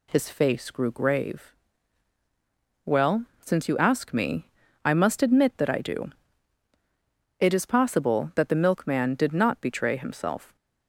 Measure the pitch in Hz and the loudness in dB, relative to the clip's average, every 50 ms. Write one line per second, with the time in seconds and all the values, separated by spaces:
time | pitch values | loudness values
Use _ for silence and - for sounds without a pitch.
0 | _ _ - 147 - - - - 151 135 123 120 - - - - 127 120 113 - | _ _ -2 -2 -2 -2 -2 0 2 2 2 -2 -6 -14 -6 -4 -4 -4 -2 -2
1 | 127 135 143 139 117 - - - - - _ _ _ _ _ _ _ _ _ _ | -2 0 0 0 -4 -6 -10 -12 -16 -20 _ _ _ _ _ _ _ _ _ _
2 | _ _ _ _ _ _ _ _ _ _ _ _ _ _ _ _ _ - 147 139 | _ _ _ _ _ _ _ _ _ _ _ _ _ _ _ _ _ 0 2 2
3 | 139 147 196 226 240 _ _ _ _ - 175 165 - - 151 - 160 220 262 - | 2 2 0 -2 -4 _ _ _ _ -2 -2 -2 0 -2 0 2 2 2 2 0
4 | - - - 117 95 71 - - - _ _ _ _ _ _ _ _ 151 151 165 | -4 -6 -4 -4 -2 -2 -4 -6 -8 _ _ _ _ _ _ _ _ 0 2 4
5 | 185 220 - - 285 233 247 269 285 254 _ - 147 139 135 - - - - - | 2 2 2 0 2 4 4 4 4 2 _ -2 -2 -2 -2 -4 -4 -6 -6 -6
6 | - - - _ _ _ _ _ _ _ _ _ _ _ _ _ _ _ _ _ | -8 -10 -14 _ _ _ _ _ _ _ _ _ _ _ _ _ _ _ _ _
7 | _ _ _ _ _ _ _ _ 180 185 185 185 - - - 247 262 247 - - | _ _ _ _ _ _ _ _ 2 2 2 0 0 0 2 2 2 2 0 0
8 | 139 123 113 107 143 160 _ - 156 - 156 156 170 185 185 - - 151 139 131 | 0 2 0 0 -2 -2 _ -2 0 0 0 2 2 2 2 0 -2 -2 -2 0
9 | 127 127 131 - 156 151 156 170 214 233 - _ - 123 - - - 117 120 135 | 0 -2 0 -2 -2 -2 2 0 0 0 0 _ -6 -6 -6 -2 -4 -2 -4 -4
10 | 139 - - - - 82 76 - - - _ _ _ _ _ _ _ | -8 -12 -10 -8 -6 -6 -6 -8 -12 -20 _ _ _ _ _ _ _